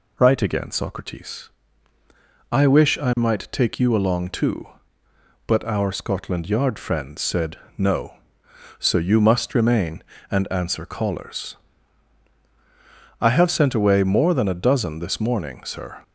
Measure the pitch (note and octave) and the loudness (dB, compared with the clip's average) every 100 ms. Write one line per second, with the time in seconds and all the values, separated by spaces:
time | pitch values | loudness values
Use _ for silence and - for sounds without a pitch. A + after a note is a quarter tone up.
0 | _ _ B2+ C#3 G2+ D2+ - - F2+ - | _ _ 4 4 0 -2 -6 -6 -6 -8
1 | - - - - - _ _ _ _ _ | -12 -14 -14 -16 -18 _ _ _ _ _
2 | _ _ _ _ _ B2+ C#3+ C#3+ D3 - | _ _ _ _ _ 2 6 6 6 2
3 | C3+ A#2 A#2 G#2 - - A#2+ - B2 A2 | -2 0 0 0 -4 -2 -2 0 2 2
4 | F#2+ F2+ F2+ - C#3 - - - _ _ | 2 0 -4 -2 -2 -2 -10 -20 _ _
5 | _ _ _ _ - A2 - G#2 G2+ - | _ _ _ _ 0 0 0 -2 -2 -4
6 | - F#2+ - F2+ E2 G#2+ C#3 G#2+ - D#2+ | -4 -4 -2 -4 0 0 0 -4 -4 -4
7 | C2+ D2+ - F2+ D#2+ - - - F#2+ D#2+ | -4 -8 -4 -2 -4 -8 -18 -2 0 0
8 | C2 - _ _ _ - - - - F2 | -4 -18 _ _ _ -20 -20 -6 -2 0
9 | E2+ A2 G#2+ A#2 - B2 A2+ A#2+ E2 D#2+ | 2 4 4 2 0 0 2 2 -2 -6
10 | - - - G2 F#2+ F#2 F2 - E2+ - | -16 -20 -4 -2 0 -2 -4 -6 -10 -4
11 | A2 E2+ - - - - _ _ _ _ | -4 -4 -8 -12 -12 -16 _ _ _ _
12 | _ _ _ _ _ _ _ _ _ - | _ _ _ _ _ _ _ _ _ -20
13 | - _ A2+ B2+ F3+ - C#3+ A#2+ G#2 G2 | -20 _ 2 4 2 2 2 4 4 4
14 | F#2+ G#2 D#3+ D3+ G2+ F2 A#2+ C3+ F2 D#2 | 4 2 2 0 -2 0 2 2 -2 -6
15 | E2+ - A2 A#2 D2+ B1 - - - - | -6 -4 -2 -2 -6 -10 -14 -12 -12 -14
16 | _ | _